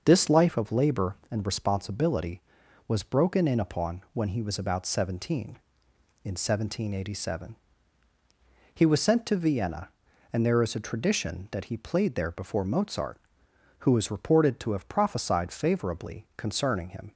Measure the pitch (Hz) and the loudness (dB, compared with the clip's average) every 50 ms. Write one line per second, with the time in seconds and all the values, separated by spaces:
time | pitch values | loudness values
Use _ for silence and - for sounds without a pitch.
0 | _ 151 170 196 - - 151 160 175 170 - - 107 - 110 120 139 151 131 101 | _ 8 8 8 6 4 6 6 6 6 2 0 -2 0 0 2 2 2 2 2
1 | 95 90 - _ _ _ 120 107 95 101 - - _ 104 101 98 - - 98 - | 0 0 -2 _ _ _ -6 -4 -2 -2 -4 -2 _ 0 0 0 -2 -6 -2 0
2 | 151 170 139 92 87 87 90 - _ _ _ _ _ _ _ _ _ - 117 101 | 0 0 0 0 -2 -4 -8 -10 _ _ _ _ _ _ _ _ _ -2 -2 -2
3 | - _ - 131 165 185 - 190 175 143 127 117 98 - - 90 85 85 85 92 | -2 _ 2 2 2 2 2 0 2 2 2 0 -2 -2 -4 -4 -4 -4 -4 -8
4 | - _ _ 120 107 104 92 120 110 104 98 - 95 95 90 92 - - - 120 | -12 _ _ -4 -2 -2 -2 -4 -4 -4 -6 -4 -2 -2 -2 -2 -4 -4 -2 -2
5 | 95 90 92 90 - - 170 127 98 - 117 - _ _ _ _ _ _ _ _ | -2 -2 -4 -8 -6 -6 -6 -6 -6 -8 -14 -20 _ _ _ _ _ _ _ _
6 | _ _ _ _ _ 101 95 - - - 107 101 110 104 - - 110 104 101 95 | _ _ _ _ _ -8 -6 -4 0 0 0 0 0 -4 -4 -6 -4 -4 -4 -4
7 | 95 101 101 - - 92 87 82 82 110 110 _ _ _ _ _ _ _ _ _ | -4 -6 -8 -6 -6 -6 -6 -6 -8 -14 -16 _ _ _ _ _ _ _ _ _
8 | _ _ _ _ _ _ _ _ _ _ _ _ _ _ _ - 170 156 151 139 | _ _ _ _ _ _ _ _ _ _ _ _ _ _ _ 2 4 4 4 4
9 | - - 226 233 226 - 208 185 165 160 147 120 98 87 78 78 95 - _ _ | 4 2 2 2 2 0 -2 0 2 0 0 2 -2 -2 -4 -8 -12 -14 _ _
10 | _ _ _ _ _ _ - 117 113 120 120 120 117 107 - 113 107 - - 113 | _ _ _ _ _ _ -2 2 2 4 4 4 4 2 0 -6 -6 -6 -6 -2
11 | 120 185 220 - - 82 85 90 95 - - 101 - - 117 113 - - - 175 | 0 0 0 0 -4 -6 -8 -8 -10 -6 -6 -8 -6 -6 -8 -8 -6 -2 0 0
12 | 214 180 120 - 80 85 87 - 92 - - 104 95 95 117 180 208 - - - | 0 0 0 -2 -4 -2 -4 -8 -8 -2 -2 -2 0 0 0 -2 -2 -2 -4 -6
13 | 73 62 - _ _ _ _ _ _ _ _ _ _ _ _ _ - 139 123 113 | -6 -6 -8 _ _ _ _ _ _ _ _ _ _ _ _ _ 2 4 4 4
14 | 101 - 107 101 - - 160 160 156 143 120 - - 117 104 98 - _ - 202 | 2 -2 -6 -8 2 4 4 6 6 4 0 0 -4 -4 -4 -4 -6 _ 0 0
15 | 208 202 - 160 - - 98 85 87 87 - - - 160 196 180 - 92 82 80 | 0 0 0 -6 -2 0 0 0 0 -4 -6 -2 0 0 0 0 -2 -4 -4 -4
16 | - 101 - 90 - _ _ - - 107 - - - 135 113 92 85 92 - - | -8 -12 -12 -12 -16 _ _ -8 -6 -6 -2 -2 0 0 0 -2 -4 -8 -12 -14
17 | - 104 _ | -14 -14 _